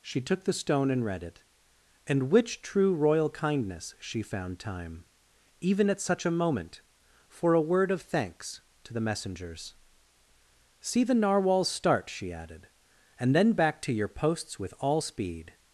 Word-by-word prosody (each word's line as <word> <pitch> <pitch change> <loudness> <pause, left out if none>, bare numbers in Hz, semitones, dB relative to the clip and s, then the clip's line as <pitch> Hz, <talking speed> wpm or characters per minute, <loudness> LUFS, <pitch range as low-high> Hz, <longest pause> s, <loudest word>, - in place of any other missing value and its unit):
She 140 - -4
took 190 +9 -2
the 190 - +1
stone 150 -7 +1
and 125 -3 0
read 95 -5 -5
it, 85 - -15 0.6
and 135 -1 +1
which 235 +2 +4
true 195 -2 +2
royal 155 -1 +3
kindness 135 - -3
she 115 - -6
found 95 -4 -8
time, 85 -5 -11 0.5
even 200 +3 +3
at 200 0 -1
such 180 -3 -1
a 175 - +2
moment, 165 - -2 0.5
for 170 -1 +2
a 165 - +6
word 185 +5 +2
of 190 - -1
thanks 90 -6 -5 0.2
to - - -16
the 115 - -4
messengers. 95 -6 -6 1.0
"See 245 +1 +2
the 260 - +1
Narwhals 195 -5 +4
start," - - +1
she 90 - -8
added, 80 -1 -15 0.5
"and 125 +3 +3
then 205 +7 +6
back 155 -5 +2
to 135 - -1
your 105 -2 -1
posts 155 +6 -3
with 95 -2 -8
all 145 +4 +1
speed. 85 - -7
150 Hz, 165 wpm, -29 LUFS, -, 1.0 s, a